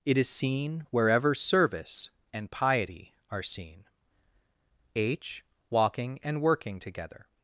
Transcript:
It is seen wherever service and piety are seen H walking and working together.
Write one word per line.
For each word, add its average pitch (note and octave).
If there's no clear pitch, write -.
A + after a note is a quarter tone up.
It C3+
is C3
seen C#3+
wherever A#2+
service B2
and G#2+
piety G#2+
are G2
seen F2
H -
walking A#2+
and D3+
working C#3+
together. -